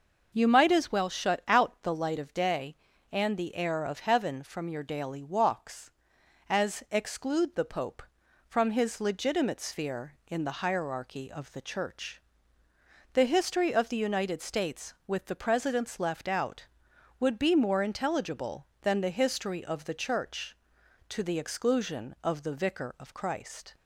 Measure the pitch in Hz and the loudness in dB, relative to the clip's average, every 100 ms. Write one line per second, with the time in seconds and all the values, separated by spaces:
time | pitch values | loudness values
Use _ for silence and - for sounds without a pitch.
0 | _ _ _ 220 233 247 330 349 - 202 | _ _ _ 2 8 8 8 6 4 0
1 | 185 - 202 175 - 226 240 _ 175 160 | 0 0 0 0 6 6 6 _ -4 0
2 | 160 160 143 - 180 156 139 - _ _ | 0 -2 -4 0 0 0 -4 -14 _ _
3 | _ 196 208 196 175 - 175 160 151 147 | _ -2 0 0 -4 -2 0 0 -2 -2
4 | - 233 190 135 139 185 170 151 143 147 | 4 4 4 -6 -8 -8 -6 -6 -4 -4
5 | 139 139 139 202 214 110 - - - _ | -4 -8 -4 2 2 2 -10 -18 -20 _
6 | _ _ _ _ _ 202 202 - - 214 | _ _ _ _ _ 2 2 -2 -2 -2
7 | - - 262 302 339 - 160 165 123 - | -2 -8 -2 0 0 -2 -4 -4 -6 -10
8 | - _ _ _ _ 240 226 220 233 - | -20 _ _ _ _ 0 2 2 0 0
9 | 208 196 254 311 247 - - - 147 123 | -2 0 0 2 0 -2 -8 -6 -4 -4
10 | 143 _ _ 165 147 135 180 185 151 131 | -8 _ _ -4 -4 -2 -2 0 -2 -6
11 | 127 139 131 - 139 - - - 160 - | -6 -12 -10 -10 -10 -12 -8 -6 -6 -6
12 | - - _ _ _ _ _ _ _ - | -12 -14 _ _ _ _ _ _ _ -20
13 | _ - 247 349 - 359 349 233 233 233 | _ 2 4 4 2 0 2 2 0 -2
14 | 214 202 196 160 - 226 175 - - - | 0 0 0 -4 -4 -2 -2 -4 -14 -16
15 | - 190 - 185 - 233 269 240 233 - | -4 -4 -2 -4 2 2 2 -2 -4 -2
16 | 170 160 - 190 131 - - _ _ _ | -4 -2 -2 -2 -2 -6 -20 _ _ _
17 | _ _ 262 226 302 349 208 190 202 202 | _ _ 0 2 4 4 4 2 0 -2
18 | 277 330 175 156 120 78 - _ 202 196 | 0 0 -2 -6 -6 -8 -14 _ 0 2
19 | 185 180 262 - 202 180 - 160 151 160 | 0 0 0 0 -6 -6 -6 -6 -6 -6
20 | - 233 - - - - _ _ _ _ | -2 -2 -4 -10 -12 -14 _ _ _ _
21 | _ - 175 165 151 - 233 254 208 143 | _ -6 -2 -4 -4 0 2 2 0 -8
22 | 117 - 165 151 156 143 190 - 123 - | -10 -4 -4 -2 -6 -2 -4 -2 -10 -10
23 | 135 - 190 151 - - - - | -18 -6 -6 -6 -10 -18 -18 -20